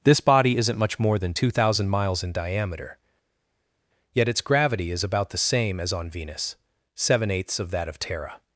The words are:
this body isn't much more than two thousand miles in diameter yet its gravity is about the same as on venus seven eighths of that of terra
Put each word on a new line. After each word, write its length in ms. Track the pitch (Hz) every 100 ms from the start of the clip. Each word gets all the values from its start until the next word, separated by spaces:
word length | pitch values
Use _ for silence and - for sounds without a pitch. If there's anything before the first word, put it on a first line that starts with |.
this 160 | - 147
body 380 | - 135 127
isn't 220 | 120 113 113
much 200 | 107 -
more 220 | 110 107
than 140 | 92
two 180 | 85 123
thousand 400 | - 110 104 98
miles 340 | 98 98 90
in 100 | 90
diameter 640 | 87 85 98 101 76 65 - _ _ _ _ _ _ _ _ _ _ _
yet 140 | 123 117
its 140 | 113
gravity 500 | - 139 151 113 85
is 120 | 87
about 260 | 95 104 98
the 80 | -
same 420 | - 127 110 92
as 140 | 90
on 180 | 92 85
venus 460 | 85 76 76 - - _ _ _
seven 360 | - - 123 107
eighths 280 | 95 92 -
of 120 | 90
that 160 | 90 82
of 120 | 78
terra 420 | - 85 71 - _